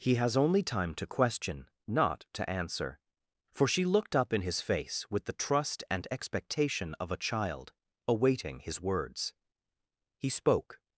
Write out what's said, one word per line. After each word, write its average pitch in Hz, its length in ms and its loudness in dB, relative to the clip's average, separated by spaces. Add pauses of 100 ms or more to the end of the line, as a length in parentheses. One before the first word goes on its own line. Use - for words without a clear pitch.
He 127 140 4
has 117 200 2
only 165 280 4
time 90 320 -2
to - 100 -6
question, 92 640 -2 (180)
not 104 460 0
to - 160 -4
answer, 85 480 -4 (540)
for 139 160 2
she 180 180 0
looked 196 300 0
up 127 180 2
in 107 80 2
his 87 180 -2
face - 520 -2
with 101 140 -2
the - 60 -4 (160)
trust 143 440 0
and - 180 -2
expectation 107 920 -2
of 87 100 -4
a 92 60 0
child, 87 560 -4 (340)
awaiting 113 540 2
his 80 180 -6
words. 82 540 -2 (840)
He 135 120 -4
spoke. - 500 0 (180)